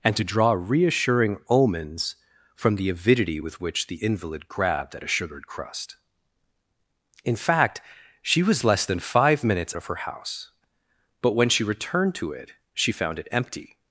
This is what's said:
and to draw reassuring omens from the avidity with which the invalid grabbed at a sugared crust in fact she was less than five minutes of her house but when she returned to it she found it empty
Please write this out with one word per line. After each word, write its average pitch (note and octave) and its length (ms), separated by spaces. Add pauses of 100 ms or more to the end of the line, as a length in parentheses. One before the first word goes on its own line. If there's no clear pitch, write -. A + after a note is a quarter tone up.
and G#2+ 120
to A2 80
draw A2 300
reassuring A#2+ 840 (120)
omens E2+ 640 (400)
from G#2+ 200
the F#2+ 140
avidity F2+ 500
with D2+ 240
which E2+ 260
the E2 160
invalid F2+ 460
grabbed E2 460
at - 80
a - 60
sugared D2 380
crust - 500 (1300)
in A#2+ 100
fact - 460 (420)
she - 200
was F#3 220
less G#2 200
than F2 140
five C#3 440
minutes G2 340
of E2+ 100
her - 180
house - 480 (680)
but A#2+ 120
when A#2+ 180
she A#2 140
returned F3 520
to D#2+ 140
it C2 220 (220)
she - 180
found D#2+ 260
it D#2+ 140
empty - 460 (120)